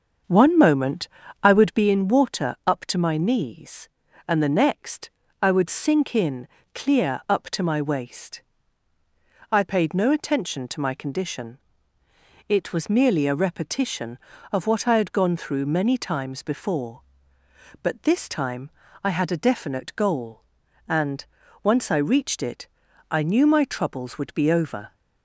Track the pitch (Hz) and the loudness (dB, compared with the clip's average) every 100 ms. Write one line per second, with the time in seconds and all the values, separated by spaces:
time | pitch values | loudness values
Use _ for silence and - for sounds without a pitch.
0 | _ _ _ 185 285 349 202 139 131 175 | _ _ _ 6 8 8 6 6 0 -4
1 | - - - - 202 202 214 - 208 202 | -12 -16 -20 2 6 6 6 4 2 2
2 | 190 262 269 - 131 - - 180 - 180 | 4 2 2 0 -6 -2 -2 -2 -2 -2
3 | 170 156 185 254 131 - - - - _ | 0 0 0 -2 -4 -10 -12 -12 -12 _
4 | _ - - 165 147 160 277 - - - | _ -18 -2 0 2 2 2 0 -10 -12
5 | - _ _ _ 190 185 175 - - 302 | -12 _ _ _ 0 2 0 -2 0 0
6 | 269 233 165 127 127 _ _ - - 277 | 0 0 -2 -4 -12 _ _ -8 0 2
7 | 156 131 - 202 - - 175 151 147 143 | 0 -4 -2 -4 -2 -4 -2 -2 -2 -4
8 | 120 - - - _ _ _ _ _ _ | -6 -12 -14 -16 _ _ _ _ _ _
9 | _ _ _ _ - 208 190 190 160 180 | _ _ _ _ -2 0 2 0 0 0
10 | 226 294 - 285 175 143 127 - 139 131 | 0 0 0 -2 -2 -8 -8 -4 -4 -4
11 | 143 135 180 - 117 123 _ _ _ _ | -6 -6 -6 -8 -12 -14 _ _ _ _
12 | _ _ _ _ _ 202 - 170 - 214 | _ _ _ _ _ -2 0 -6 0 2
13 | 269 175 143 143 185 - 151 - 262 - | 2 2 0 0 -2 -4 -8 -4 -4 -6
14 | 117 120 _ - - 190 220 220 240 226 | -10 -12 _ -20 -4 -4 0 -2 2 0
15 | 202 - 180 170 - 139 139 165 214 254 | 0 0 0 0 -4 -4 0 0 0 -2
16 | - 151 131 131 - 143 - 165 120 117 | -2 -4 -4 -8 -8 -6 -4 -4 -6 -14
17 | _ _ _ _ _ _ - - 170 - | _ _ _ _ _ _ -20 -6 -6 -2
18 | - 349 - - 131 123 139 _ _ - | 0 0 -2 -4 -4 -6 -12 _ _ -6
19 | 196 170 175 170 240 254 - 131 - - | -4 -2 -2 0 0 0 -4 -6 -8 -2
20 | 208 147 117 110 _ _ _ _ - 160 | -2 -2 -6 -14 _ _ _ _ -4 -2
21 | 147 139 - _ _ _ 196 240 - 156 | -2 -6 -12 _ _ _ 0 0 2 0
22 | 147 185 - - 123 117 - _ _ _ | 2 0 0 -6 -6 -8 -18 _ _ _
23 | _ 156 156 214 302 302 285 - 156 135 | _ -2 0 2 4 4 0 -2 -6 -4
24 | 127 - 143 - 147 170 160 107 101 _ | -10 -8 -6 0 2 2 0 -8 -14 _
25 | _ _ | _ _